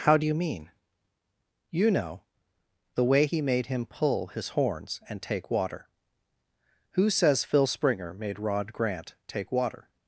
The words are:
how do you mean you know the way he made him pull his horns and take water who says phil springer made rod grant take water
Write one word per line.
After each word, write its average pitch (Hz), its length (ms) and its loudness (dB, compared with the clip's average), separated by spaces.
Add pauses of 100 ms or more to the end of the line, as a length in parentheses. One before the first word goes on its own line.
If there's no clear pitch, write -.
how 151 120 6
do 151 80 0
you 151 100 0
mean 143 380 -4 (1000)
you 196 200 2
know 92 320 -2 (720)
the 123 80 2
way 139 240 4
he 156 160 -2
made 127 280 0
him 123 180 -4
pull 107 420 -2
his - 220 -8
horns 92 580 -2
and 104 140 -8
take 98 280 -6
water 95 380 -4 (1040)
who 202 200 2
says 143 320 4
phil 139 240 4
springer 95 440 0
made 101 280 -6
rod 104 340 -2
grant 98 400 -4 (140)
take 98 240 -6
water - 380 -2 (180)